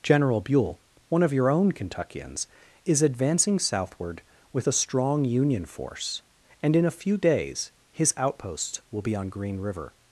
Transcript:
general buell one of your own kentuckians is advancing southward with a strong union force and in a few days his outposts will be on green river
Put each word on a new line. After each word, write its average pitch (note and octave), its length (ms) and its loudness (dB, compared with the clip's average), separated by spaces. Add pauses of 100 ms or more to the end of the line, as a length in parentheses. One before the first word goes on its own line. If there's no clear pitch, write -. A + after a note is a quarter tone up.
general C#3 380 4
buell A#2+ 380 0 (300)
one E3+ 120 2
of D#3 120 2
your C3 180 4
own F#3 200 2
kentuckians - 760 -8 (360)
is D3+ 180 2
advancing D3+ 560 2
southward F2+ 640 -4 (300)
with C3 160 0
a C3+ 40 2
strong C#3 520 0
union B2 420 2
force - 560 -10 (400)
and D#3 140 4
in E3+ 100 6
a E3 40 2
few G3+ 280 -2
days A2+ 540 0 (180)
his - 260 0
outposts - 640 -6 (120)
will G#2 100 -4
be G#2+ 140 -2
on G2 120 -4
green G2 300 -6
river F2+ 360 -8 (180)